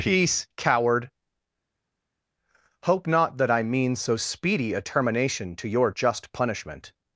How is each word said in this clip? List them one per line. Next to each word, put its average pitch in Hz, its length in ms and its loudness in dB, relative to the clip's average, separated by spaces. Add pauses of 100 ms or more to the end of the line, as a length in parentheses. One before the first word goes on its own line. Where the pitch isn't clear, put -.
"Peace, 185 460 2 (100)
coward! 120 540 2 (1700)
Hope 185 240 2
not 160 300 2
that 127 120 2
I 117 140 4
mean 127 320 0
so 117 200 -2
speedy 135 580 -2
a 98 80 -4
termination 120 760 -2
to - 100 -10
your 113 240 2
just - 440 -4
punishment. 101 600 -6 (220)